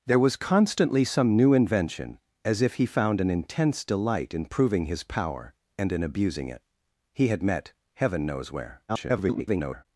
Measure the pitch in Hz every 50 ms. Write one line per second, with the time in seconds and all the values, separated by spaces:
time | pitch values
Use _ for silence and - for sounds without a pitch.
0 | _ - 123 127 131 139 - - - - 185 202 214 202 - - 180 - - 135
1 | 131 - - 147 127 113 107 110 127 139 139 131 120 90 110 101 85 78 - -
2 | 65 58 60 _ _ _ _ _ _ 104 - 101 127 120 - - 131 110 - -
3 | 107 107 107 95 92 92 87 87 80 - - - 160 151 139 - - - 107 98
4 | 104 117 113 87 64 - - 82 80 - - - 135 120 101 90 82 76 85 -
5 | - - - 113 90 80 69 64 58 60 _ _ _ _ _ - 101 92 90 85
6 | 85 78 69 101 101 95 78 78 67 64 62 60 _ _ _ _ _ _ _ _
7 | _ _ _ - 135 117 110 82 87 101 90 80 - - _ _ _ _ _ -
8 | 143 117 90 78 76 76 71 67 65 - 69 71 62 58 - - _ - 110 -
9 | - - 123 98 92 90 - - - - 104 90 73 67 65 - _ _ _